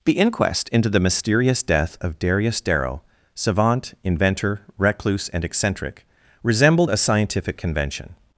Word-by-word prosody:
The 160 - +3
inquest 210 +6 +1
into 115 -1 +2
the 100 -1 +3
mysterious 110 +7 +2
death 80 0 0
of 85 -3 -6
Darius 100 +7 0
Darrow, 70 -8 -2 0.3
savant, 115 +4 0
inventor, 95 +3 -1
recluse 100 0 0
and 85 -1 -4
eccentric, 100 +3 -3 0.4
resembled 150 +9 +5
a 110 - 0
scientific 105 -1 0
convention. 75 -5 -5
100 Hz, 130 wpm, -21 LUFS, 90-115 Hz, 0.4 s, resembled